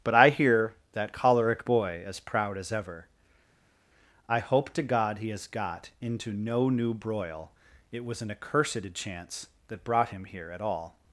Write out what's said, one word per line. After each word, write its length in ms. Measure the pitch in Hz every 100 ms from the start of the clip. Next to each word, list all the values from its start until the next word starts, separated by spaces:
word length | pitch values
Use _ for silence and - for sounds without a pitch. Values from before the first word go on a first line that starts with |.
But 120 | -
I 140 | 117 143
hear 460 | 147 135 113 110 - _
that 200 | 110 104
choleric 540 | - 127 123 113 113
boy 380 | - 120 98 85
as 140 | 95 92
proud 380 | - 110 104 98
as 140 | 92
ever. 360 | 110 95 82 - _ _ _ _ _ _ _ _ _ _ _ -
I 100 | 117
hope 340 | - 135 139
to 80 | -
God 360 | 131 120 107 104
he 100 | 110
has 160 | 104 -
got 440 | 110 95 85 - _
into 320 | 127 117 117
no 360 | 101 107 120 131
new 260 | 123 117
broil! 560 | 113 110 107 87 80 80 _ _ - _
it 120 | 117
was 180 | 120 117
an 80 | 110
accursed 600 | 104 - 143 147 117 98
chance 540 | 90 104 87 87 - - _ _
that 160 | 110
brought 260 | - 117 117
him 160 | 98
here 260 | 92 95 82
at 100 | 90
all." 360 | 107 85 82 _ _